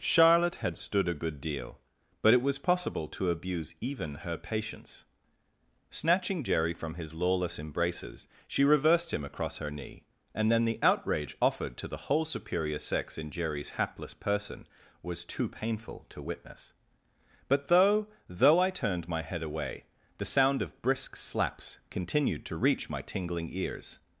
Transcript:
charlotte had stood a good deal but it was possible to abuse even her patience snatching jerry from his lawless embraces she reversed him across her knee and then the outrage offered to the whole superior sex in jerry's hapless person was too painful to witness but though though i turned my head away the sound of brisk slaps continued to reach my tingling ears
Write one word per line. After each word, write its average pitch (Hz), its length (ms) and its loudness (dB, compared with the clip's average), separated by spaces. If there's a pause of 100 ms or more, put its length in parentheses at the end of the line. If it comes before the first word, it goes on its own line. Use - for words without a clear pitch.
charlotte 170 520 6
had 90 220 -2
stood 98 300 2
a 87 60 2
good 78 260 -4
deal 67 380 -4 (460)
but 110 100 8
it 123 80 6
was 135 160 0
possible 87 500 0
to 90 220 0
abuse 85 520 -2
even 113 340 -4
her 85 200 -4
patience - 720 -6 (880)
snatching 175 520 0
jerry 85 300 2
from 80 220 -4
his 80 180 -6
lawless 90 460 2
embraces 78 680 -4 (200)
she - 160 2
reversed 151 500 4
him 78 100 -2
across 78 360 -4
her 76 100 -4
knee 62 320 -8 (320)
and 110 180 2
then 117 140 4
the 110 160 -2
outrage 92 580 0
offered 85 380 0
to - 100 -6
the - 220 -8
whole 156 160 2
superior 80 540 -2
sex - 400 -4
in 78 100 -6
jerry's 76 480 -4
hapless 87 380 -4
person 101 500 -2 (380)
was 87 200 -4
too - 240 -4
painful 107 600 -6
to - 120 -8
witness - 520 -8 (720)
but 143 200 0
though 202 400 6 (200)
though 123 300 6
i 185 140 4
turned 92 360 0
my 82 140 0
head 80 220 -4
away 73 400 -4 (340)
the - 80 -2
sound 135 380 2
of - 180 -8
brisk - 340 0
slaps - 640 -4 (140)
continued 95 560 0
to 82 100 -4
reach 123 320 0
my 71 140 -4
tingling 85 480 -4
ears 73 480 -6 (220)